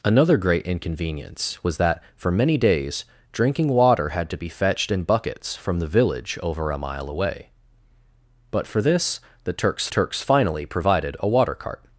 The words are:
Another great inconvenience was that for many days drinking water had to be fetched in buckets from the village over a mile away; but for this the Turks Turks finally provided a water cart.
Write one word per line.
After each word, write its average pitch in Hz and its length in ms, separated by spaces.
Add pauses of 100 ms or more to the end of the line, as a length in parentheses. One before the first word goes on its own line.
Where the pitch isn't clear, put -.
Another 135 340
great 90 280
inconvenience 82 960
was 85 140
that 85 240 (140)
for - 160
many 131 260
days 82 480 (260)
drinking 139 380
water 123 400
had 85 220
to 87 60
be 85 120
fetched - 400
in 95 140
buckets - 520
from 90 240
the 82 80
village 80 540
over 78 300
a 73 60
mile 69 300
away; 82 420 (1000)
but - 160
for - 160
this 170 380 (240)
the 90 100
Turks - 340
Turks - 340
finally 90 440
provided 82 560
a 104 80
water 117 260
cart. - 300 (140)